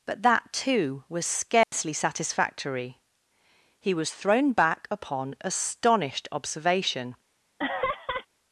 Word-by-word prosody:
But - - -6
that, 245 -2 +5
too, 140 - 0
was 170 0 -3
scarcely 225 -8 +2
satisfactory. 135 -5 -2 0.8
He 195 -2 0
was 160 -3 -2
thrown 245 +8 +3
back 160 -7 +3
upon 135 -9 -5
astonished 190 - +1
observation. 150 -4 -1
165 Hz, 90 wpm, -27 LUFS, 140-210 Hz, 0.8 s, that